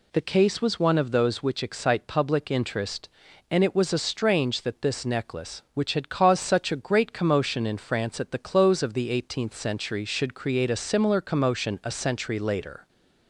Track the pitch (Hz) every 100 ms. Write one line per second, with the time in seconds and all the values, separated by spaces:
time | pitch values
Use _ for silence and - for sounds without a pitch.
0 | _ 160 - 190 202 - 233 - 165 160
1 | 127 120 120 113 135 - 127 - 131 120
2 | - 156 139 151 - 131 117 110 101 -
3 | - _ - - _ 175 190 196 185 165
4 | - - 220 185 127 - 123 - 143 -
5 | 123 120 - 82 80 - _ - 143 156
6 | 135 - 185 185 - 185 - 147 - 208
7 | 226 - 170 147 135 127 113 104 - 117
8 | 113 - 127 123 - 190 190 185 127 117
9 | 117 123 - - 113 - 117 104 - 104
10 | 104 - 135 - 139 127 127 117 - 208
11 | 214 202 - 151 131 120 113 98 120 -
12 | 139 120 - 110 107 101 76 - _ _
13 | _ _